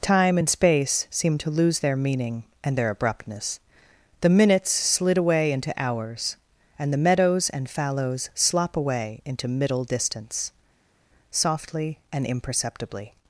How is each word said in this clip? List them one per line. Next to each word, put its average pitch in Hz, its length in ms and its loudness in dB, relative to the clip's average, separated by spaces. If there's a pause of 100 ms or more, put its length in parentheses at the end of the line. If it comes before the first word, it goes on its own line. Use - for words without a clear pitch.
Time 185 360 4
and 160 120 2
space 151 640 2
seemed 156 300 0
to 160 100 -4
lose 165 300 2
their 139 160 0
meaning 127 480 -2 (180)
and 139 140 -2
their 117 140 0
abruptness; 107 720 -4 (600)
the 175 100 6
minutes 196 420 6
slid - 460 0
away 160 340 2
into 131 240 -4
hours, 113 600 -6 (420)
and 143 160 -2
the 135 40 0
meadows 180 520 4
and 131 200 -6
fallows 135 680 -4
slop - 420 0
away 123 480 -4
into 127 240 -6
middle 131 360 0
distance, - 680 -6 (800)
softly 156 680 -4 (120)
and 139 140 -2
imperceptibly. 117 880 -6 (140)